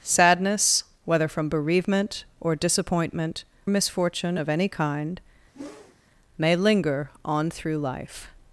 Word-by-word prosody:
Sadness, 185 Hz, +3 st, +5 dB, 0.2 s
whether 165 Hz, -1 st, +2 dB
from 155 Hz, 0 st, -4 dB
bereavement, 180 Hz, +7 st, 0 dB
or 165 Hz, -1 st, -1 dB
disappointment, 170 Hz, -1 st, -1 dB, 0.2 s
misfortune 180 Hz, -3 st, 0 dB
of 155 Hz, -3 st, -4 dB
any 170 Hz, +6 st, +1 dB
kind, 155 Hz, +1 st, -4 dB, 1.2 s
may 160 Hz, +2 st, +3 dB
linger 170 Hz, -8 st, +1 dB
on 155 Hz, +2 st, -1 dB
through 155 Hz, -2 st, -5 dB
life. 130 Hz, -3 st, -8 dB
165 Hz, 105 wpm, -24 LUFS, 155-185 Hz, 1.2 s, Sadness